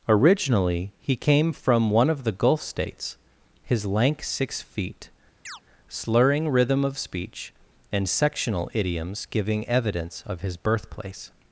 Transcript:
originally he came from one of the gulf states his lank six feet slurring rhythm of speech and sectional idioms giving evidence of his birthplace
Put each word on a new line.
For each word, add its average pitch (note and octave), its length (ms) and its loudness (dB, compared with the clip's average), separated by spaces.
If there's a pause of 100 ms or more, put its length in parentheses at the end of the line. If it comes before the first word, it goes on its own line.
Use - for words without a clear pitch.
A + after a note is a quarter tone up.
originally G#2 880 4
he - 160 -2
came D3+ 360 2
from A#2 380 2
one A2+ 200 4
of C#3+ 140 -2
the A#2+ 80 0
gulf B2+ 300 2
states - 540 -8 (480)
his A2 220 -2
lank A2+ 380 0
six - 380 -6
feet - 480 -8 (800)
slurring C#3 640 2
rhythm C3 340 2
of C3+ 140 -4
speech - 540 -10 (400)
and G2 160 0
sectional A2+ 680 -2
idioms F#2 520 -4
giving G#2+ 420 -2
evidence G2+ 580 -2
of F2 160 -6
his F2+ 140 -4
birthplace - 760 -4 (200)